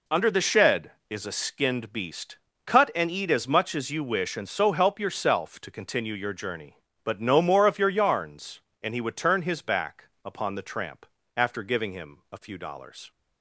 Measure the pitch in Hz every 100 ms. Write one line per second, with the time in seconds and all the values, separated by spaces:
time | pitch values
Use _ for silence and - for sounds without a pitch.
0 | _ 160 190 190 - 220 170 92 - _
1 | _ 107 104 - - - 135 127 110 110
2 | 87 - - - _ _ - 247 277 170
3 | 170 185 185 131 123 156 185 156 127 151
4 | 135 104 90 110 101 - 208 165 185 202
5 | 202 - 156 104 80 - - - 95 127
6 | 110 104 101 92 98 82 73 _ _ _
7 | - 101 117 143 175 196 208 190 196 190
8 | 202 117 - 73 - - _ _ 110 123
9 | 113 - 165 190 165 160 - 98 78 -
10 | _ _ 98 - 104 98 - 113 85 67
11 | - _ _ - 120 - 101 120 107 92
12 | 76 67 _ 98 - 92 85 69 64 -
13 | - _ _ _